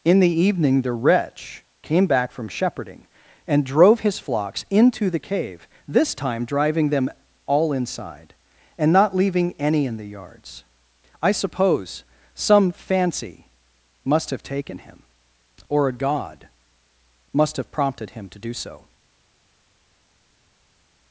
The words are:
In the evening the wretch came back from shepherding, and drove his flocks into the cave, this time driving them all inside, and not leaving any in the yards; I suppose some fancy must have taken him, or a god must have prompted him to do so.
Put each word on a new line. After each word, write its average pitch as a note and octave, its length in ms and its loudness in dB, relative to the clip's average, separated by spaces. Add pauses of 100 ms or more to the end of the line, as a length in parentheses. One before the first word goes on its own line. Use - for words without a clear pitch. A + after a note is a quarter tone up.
In F3+ 160 6
the F3 220 4
evening E3 400 2
the B2 120 -4
wretch A#2+ 680 -2 (200)
came F3+ 240 2
back B2+ 240 0
from A2+ 160 -10
shepherding, G#2 600 -6 (400)
and D3 180 2
drove E3+ 360 6
his G#3 180 -2
flocks G#2 500 -6
into G#3+ 400 4
the D#3+ 100 -2
cave, A#2+ 480 -8 (200)
this A#3 280 0
time A#2+ 300 -4
driving D3+ 440 0
them C3+ 200 0 (380)
all D3 260 0
inside, F#2+ 600 -8 (420)
and D#3+ 160 2
not F#3+ 220 4
leaving F3+ 420 0
any D3+ 280 0
in A2+ 120 -6
the G#2+ 100 -10
yards; G2 560 -16 (580)
I F3 100 2
suppose F3 720 -2 (300)
some G3+ 380 4
fancy F3+ 760 -4 (560)
must D3 280 0
have B2+ 100 -6
taken - 380 -8
him, - 240 -20 (680)
or D3 180 2
a B2+ 60 -2
god B2 540 -6 (840)
must D3+ 260 2
have C3 140 -6
prompted C3+ 460 -4
him G2+ 120 -12
to G2+ 100 -20
do A#2 160 -8
so. - 320 -14 (2250)